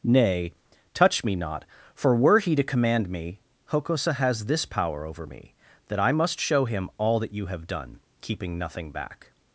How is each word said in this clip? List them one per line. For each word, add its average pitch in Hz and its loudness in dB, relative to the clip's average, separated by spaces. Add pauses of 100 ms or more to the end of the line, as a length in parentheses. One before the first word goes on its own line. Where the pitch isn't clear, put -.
Nay, 101 2 (420)
touch - 4
me 101 0
not, 80 -4 (300)
for 127 4
were 156 6
he 180 0
to 139 2
command 117 2
me, 87 -8 (280)
Hokosa 151 -2
has 123 0
this 147 -2
power 78 -4
over 80 -10
me 69 -18 (340)
that 101 -2
I 110 2
must 160 -2
show 139 2
him 98 -4
all 113 2
that 104 -4
you 104 -4
have 85 -8
done, 69 -8 (200)
keeping 92 -4
nothing 82 -6
back. - -12 (240)